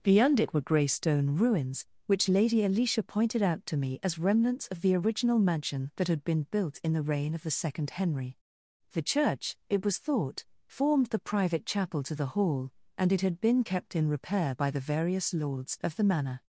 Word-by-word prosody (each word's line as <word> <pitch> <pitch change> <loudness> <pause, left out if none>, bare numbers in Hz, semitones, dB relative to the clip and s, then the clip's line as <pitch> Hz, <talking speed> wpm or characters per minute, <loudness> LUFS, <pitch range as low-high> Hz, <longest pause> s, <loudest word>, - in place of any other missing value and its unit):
Beyond 220 +7 +6
it - - +1
were 150 - +1
gray 150 +1 +2
stone 145 0 +1
ruins, 170 - +1 0.2
which 195 -2 +3
Lady 215 +3 +4
Alicia 220 +3 +2
pointed 225 +2 0
out 175 -5 0
to 155 - -2
me 130 -2 -3
as 180 -3 -2
remnants 230 - +2
of 185 -3 -8
the 185 0 +4
original 225 +5 +1
mansion 150 -8 0
that 185 - 0
had 165 -5 0
been 160 -3 -1
built 190 -9 -2
in 160 -1 +1
the 160 -1 0
reign 150 +1 -1
of 165 - -8
the 160 - -4
second 150 -1 -2
Henry. 140 -9 -3 0.6
The 165 - -2
church, 290 - 0
it 200 -1 0
was 205 -3 +1
thought, 230 - -2 0.2
formed 280 -2 +2
the 220 -1 -2
private 185 -6 -1
chapel 185 -7 -1
to 140 +3 -5
the 145 -3 -4
hall, 145 -10 0 0.3
and 185 0 +2
it 190 -2 +2
had 185 -3 0
been 240 +4 +3
kept 185 -5 -3
in 155 -1 +2
repair 150 0 -1
by 140 +1 0
the 140 0 -3
various 165 +7 -1
lords 140 -5 -3
of 160 - -3
the 215 - +2
manor. 140 -9 0
175 Hz, 205 wpm, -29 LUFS, 150-205 Hz, 0.6 s, Beyond